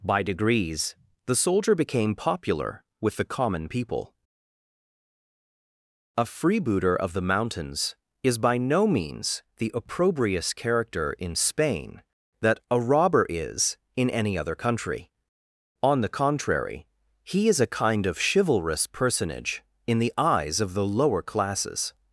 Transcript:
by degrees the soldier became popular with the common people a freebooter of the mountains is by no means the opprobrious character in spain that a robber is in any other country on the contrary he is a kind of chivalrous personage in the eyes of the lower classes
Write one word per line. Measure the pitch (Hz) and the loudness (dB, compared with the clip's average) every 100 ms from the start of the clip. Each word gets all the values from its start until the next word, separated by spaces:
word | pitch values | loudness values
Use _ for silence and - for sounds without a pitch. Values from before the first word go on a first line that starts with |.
by | 98 101 | 0 0
degrees | 98 87 107 117 85 78 - - _ _ - | 0 0 2 2 0 -4 -6 -8 _ _ -2
the | |
soldier | 127 185 190 214 | 0 2 2 4
became | 190 147 123 107 | 2 2 0 0
popular | 104 160 180 - 80 57 - _ _ | 0 -2 -2 -2 -2 -2 -6 _ _
with | 107 - | -2 -2
the | |
common | 98 - 120 87 80 | -6 0 0 0 -4
people | 120 117 62 50 _ _ _ _ _ _ _ _ _ _ _ _ _ _ _ _ _ _ _ _ - | -6 -4 -6 -6 _ _ _ _ _ _ _ _ _ _ _ _ _ _ _ _ _ _ _ _ -4
a | |
freebooter | 120 - 160 220 131 98 92 90 | -4 0 0 0 0 2 2 0
of | 90 | -2
the | 92 | -2
mountains | 92 95 117 95 71 71 - - _ _ | 0 0 -2 -6 -8 -6 -6 -8 _ _
is | 131 117 | -2 2
by | 120 123 | 0 0
no | 127 165 214 | 0 2 2
means | 139 76 58 - - _ _ | 2 -2 -6 -6 -6 _ _
the | 113 | -4
opprobrious | 120 - - 180 156 113 90 - | -4 -8 0 2 2 0 0 -2
character | - 117 120 113 90 73 - | -4 0 0 0 -4 -4 -4
in | 87 | -4
spain | 82 - - 156 87 58 - _ _ _ _ | 0 0 0 0 -2 -8 -16 _ _ _ _
that | 110 113 _ | 0 0 _
a | 123 | 0
robber | 120 147 185 147 - | 4 4 4 4 2
is | 82 67 55 - - _ | -2 -6 -2 -2 -4 _
in | - 127 | -2 0
any | 113 107 90 | 0 0 0
other | 78 | -4
country | 78 120 117 90 62 - _ _ _ _ _ _ _ | -2 -2 -2 -4 -6 -8 _ _ _ _ _ _ _
on | 131 139 | 2 4
the | 101 | 0
contrary | - 143 147 - 76 50 64 - _ _ _ | 0 0 0 0 0 0 -8 -16 _ _ _
he | - 190 220 | -4 2 4
is | 151 | 4
a | 113 - | 2 2
kind | 110 107 95 | 0 2 0
of | 85 | 0
chivalrous | - 190 185 110 80 80 - | 2 2 4 2 2 -2 -4
personage | - 127 - 87 62 60 - _ _ | 0 0 0 -4 -4 -8 -10 _ _
in | - 113 | -2 0
the | 117 - | 0 0
eyes | 160 117 73 98 | 2 2 0 -2
of | 101 | -2
the | 92 101 | 0 0
lower | 104 147 92 | 2 2 0
classes | - 107 98 98 - - - _ _ | -2 -2 -2 -4 -6 -6 -8 _ _